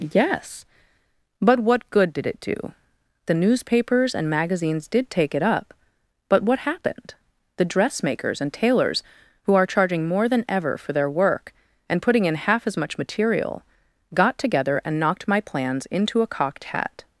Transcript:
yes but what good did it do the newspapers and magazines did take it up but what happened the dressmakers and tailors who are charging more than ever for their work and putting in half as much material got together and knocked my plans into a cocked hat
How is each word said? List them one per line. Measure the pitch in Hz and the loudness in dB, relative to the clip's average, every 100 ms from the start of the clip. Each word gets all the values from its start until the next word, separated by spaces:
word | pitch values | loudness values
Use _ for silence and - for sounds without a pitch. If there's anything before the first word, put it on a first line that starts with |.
| 156 | 2
yes | 185 392 - - - - _ _ _ _ _ _ _ | 2 2 -2 -8 -18 -20 _ _ _ _ _ _ _
but | 208 254 | 4 4
what | 220 240 - | 4 0 2
good | 208 180 | 2 2
did | 139 | 0
it | 123 - | -6 -6
do | - - - - _ _ _ _ - | -6 -6 -6 -16 _ _ _ _ -2
the | |
newspapers | 165 190 247 - 240 233 247 254 | 2 2 2 2 0 2 0 0
and | - 156 | -2 -2
magazines | 156 170 185 160 156 - | 0 0 -2 -2 -2 -2
did | 233 262 | -2 0
take | - 147 | 0 0
it | 143 | 0
up | 190 185 - - _ _ _ _ _ | 0 0 -4 -20 _ _ _ _ _
but | 196 | 2
what | 196 262 | 2 -2
happened | 294 349 - - - - _ _ _ - | -2 -4 -6 -8 -16 -20 _ _ _ -4
the | |
dressmakers | 180 185 226 - 151 123 107 - | 0 2 0 0 -4 -2 -4 -4
and | 143 | -6
tailors | - 233 240 107 80 - - _ _ | -2 2 2 2 -2 -8 -20 _ _
who | - | 2
are | 190 185 | 4 4
charging | - 185 175 160 | 2 2 0 -2
more | 185 233 | 0 0
than | 247 - | 0 0
ever | 190 156 - | -2 -2 -4
for | - | -2
their | 147 143 | -2 0
work | 147 190 - - _ _ _ _ | 2 2 0 -8 _ _ _ _
and | 175 | 0
putting | - 233 | 2 2
in | 180 | 2
half | 156 - 226 | -2 0 0
as | - - | -2 -4
much | 151 - | -4 -4
material | 135 - 220 202 - - _ _ _ _ _ | -6 -2 0 0 -4 -8 _ _ _ _ _
got | 170 202 - | 2 2 2
together | 262 147 135 143 | -2 0 0 -2
and | - 156 | -2 -2
knocked | 156 180 - | 0 -2 -2
my | 202 | -2
plans | - 147 131 131 - | -2 -4 -2 -4 -4
into | 180 208 226 | -2 0 0
a | 226 | -2
cocked | - 139 - | -2 -4 -4
hat | - - - - _ _ | -8 -6 -6 -10 _ _